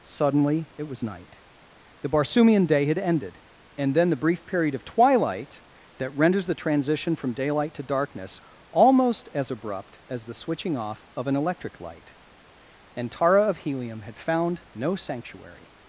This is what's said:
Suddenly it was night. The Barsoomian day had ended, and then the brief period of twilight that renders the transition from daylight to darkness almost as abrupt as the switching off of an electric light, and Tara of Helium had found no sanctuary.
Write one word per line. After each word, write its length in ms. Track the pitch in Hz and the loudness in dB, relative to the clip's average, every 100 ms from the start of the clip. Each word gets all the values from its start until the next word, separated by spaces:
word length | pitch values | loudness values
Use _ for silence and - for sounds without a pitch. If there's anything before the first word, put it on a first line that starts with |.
Suddenly 640 | - - 143 143 143 156 156 - | -16 -2 2 4 2 0 -4 -12
it 60 | |
was 200 | 151 127 | -10 -8
night. 400 | 113 90 87 - - - - - - - | -8 -8 -18 -20 -20 -20 -20 -20 -20 -12
The 80 | 139 | -2
Barsoomian 560 | 151 139 240 226 208 | 0 2 6 6 6
day 200 | 170 147 | 4 4
had 120 | 143 156 | 2 0
ended, 420 | 190 165 95 - - - - - | 0 0 -2 -14 -20 -20 -18 -4
and 180 | 139 | 0
then 140 | 143 175 | 2 2
the 60 | |
brief 300 | 139 156 180 | 2 0 -2
period 300 | - 180 156 | -4 -2 -2
of 100 | 131 | -4
twilight 760 | - - 254 254 131 95 135 - - - - - | -6 4 4 6 2 -4 -10 -18 -20 -20 -20 -8
that 180 | 131 | -6
renders 320 | 139 160 190 180 | 2 4 4 -2
the 80 | |
transition 600 | 160 165 147 135 151 - | -4 0 0 0 -2 -2
from 180 | 160 127 | -2 -4
daylight 400 | 120 139 147 151 | -2 -2 -2 -4
to 80 | - | -8
darkness 560 | 135 135 139 104 95 - - - - | -4 -2 -2 -8 -12 -12 -16 -20 -6
almost 560 | 160 233 262 254 226 - | 4 6 6 2 -2 -6
as 180 | 147 131 | -6 -4
abrupt 480 | 120 110 95 - - - | -6 -6 -8 -10 -20 -10
as 180 | 123 | -10
the 80 | 113 | -10
switching 440 | 117 - 160 190 139 | -10 -8 -6 -4 -4
off 300 | 107 107 - | -6 -10 -10
of 120 | - 127 | -6 -2
an 80 | |
electric 460 | 139 160 180 - - | 0 -2 -4 -10 -12
light, 320 | 85 85 - - - - - - - - - | -14 -14 -20 -20 -20 -20 -20 -20 -20 -20 -14
and 160 | - 120 | -8 -8
Tara 320 | - 170 196 | 0 4 4
of 160 | 214 165 | 2 -2
Helium 420 | 156 135 120 110 | -6 -6 -6 -10
had 140 | 104 | -14
found 460 | 110 - 165 170 175 - | -10 -4 -2 -2 -4 -10
no 220 | 104 139 | -6 -4
sanctuary. 760 | 190 - 127 - 92 87 87 82 - | -4 -8 -10 -12 -18 -20 -20 -20 -20